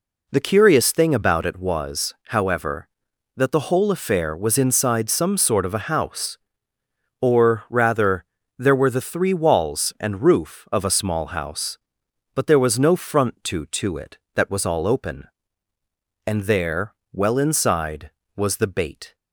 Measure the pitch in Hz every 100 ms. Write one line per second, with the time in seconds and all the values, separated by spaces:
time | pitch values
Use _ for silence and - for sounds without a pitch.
0 | _ _ _ 135 - 196 214 135 - -
1 | 165 127 101 82 87 92 92 82 71 73
2 | - - - 110 95 87 78 73 - _
3 | _ _ _ - 131 156 127 180 208 185
4 | - 95 78 78 110 110 131 - 131 113
5 | 113 - 175 202 - 107 92 104 - 156
6 | 85 - - - _ _ _ _ _ _
7 | _ _ 127 120 117 113 - 120 117 113
8 | 101 92 _ _ _ - 127 135 135 123
9 | - 170 190 185 156 104 78 73 - -
10 | 107 98 147 131 78 - _ 107 95 -
11 | 98 82 76 85 73 - - - _ _
12 | _ _ _ - - 147 127 113 147 180
13 | - 147 120 _ - 90 73 - 104 73
14 | - - _ - 95 98 95 82 90 131
15 | 87 69 71 _ _ _ _ _ _ _
16 | _ _ - 107 98 101 85 80 107 _
17 | _ 92 101 127 147 156 117 87 78 76
18 | 78 _ _ - 101 - 104 95 78 -
19 | - _ _